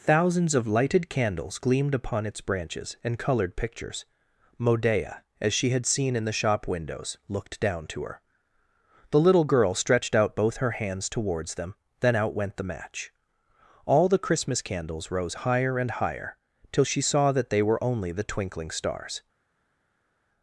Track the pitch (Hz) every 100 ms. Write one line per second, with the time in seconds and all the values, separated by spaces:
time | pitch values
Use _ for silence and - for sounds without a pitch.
0 | - 156 180 175 170 143 113 107 135 185
1 | 170 135 113 85 - - 123 131 143 139
2 | - 113 107 - - 95 82 - - -
3 | 120 117 - 123 90 - 117 - - -
4 | - _ _ _ _ _ 117 117 113 104
5 | 71 - _ _ 107 - 127 123 123 -
6 | 135 123 110 107 113 107 107 87 73 65
7 | - - - 101 - - 107 87 76 90
8 | 64 - _ _ _ _ _ _ _ _
9 | _ 147 175 180 151 135 95 95 - 123
10 | - 113 101 - 110 - 127 - 104 95
11 | - 123 101 82 80 - 87 - _ _
12 | 123 113 107 80 98 - 92 78 - -
13 | - _ _ _ _ _ _ _ - 139
14 | 185 190 - 160 - 123 - 92 80 80
15 | - 92 87 - 127 123 131 127 123 -
16 | 95 65 - - _ _ - - 135 139
17 | - 147 143 135 117 104 104 110 123 120
18 | 90 85 - - 92 - 80 - 90 53
19 | - - _ _ _ _ _ _ _ _
20 | _ _ _ _